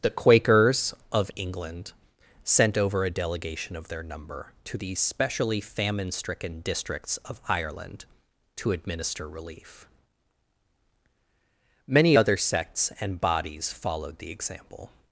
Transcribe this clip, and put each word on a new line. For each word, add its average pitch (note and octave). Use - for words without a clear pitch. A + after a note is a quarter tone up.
The A#2
Quakers A#2
of G#2
England F2+
sent A2
over G2
a F#2
delegation E2+
of D#2+
their E2
number D#2
to -
the F#2+
specially A2+
famine G2+
stricken E2+
districts -
of -
Ireland F2
to -
administer E2
relief. E2
Many D3
other G#2+
sects -
and F#2+
bodies D#2+
followed D#2
the E2
example. -